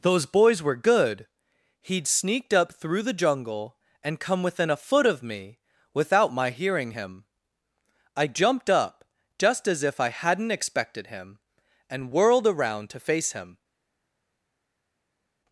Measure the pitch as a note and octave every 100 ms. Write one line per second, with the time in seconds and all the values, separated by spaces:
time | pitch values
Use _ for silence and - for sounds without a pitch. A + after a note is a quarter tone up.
0 | F3+ F#3 C3+ F#3+ A3+ G3+ D3 A#2+ G#3+ A#3+
1 | B2+ G2+ - _ _ _ _ _ - F#3
2 | C#3+ - F#3 B3 - F#3+ F3 - D#3+ F#3
3 | A3+ F#3 E3+ C#3 A2+ G#2+ A2 _ _ _
4 | D3 D#3 - F#3 F3+ - E3 C#3+ - C#4+
5 | C4 C#3+ A#2 G#2 G2 - _ _ _ C#3+
6 | D#3 F#3+ G#3+ B2 B2+ A#2+ F#3+ F3+ A#2+ A2
7 | G2 F#2 _ _ _ _ _ _ _ _
8 | _ - D3 A#2 G#3 C4 - F3 G#2 _
9 | _ _ _ - G3 B3+ G#3 E3 C#3+ -
10 | A#2+ - E3+ F#3 A3+ G3+ - C#3 A2+ A2+
11 | F#2+ G#2 F#2+ G#2 _ _ _ _ _ C3
12 | B2+ D3 A3 B3 A3 E3 A#2+ G#2+ G#2 -
13 | - D#3+ - G#2+ F2+ F2 _ _ _ _
14 | _ _ _ _ _ _ _ _ _ _
15 | _ _ _ _ _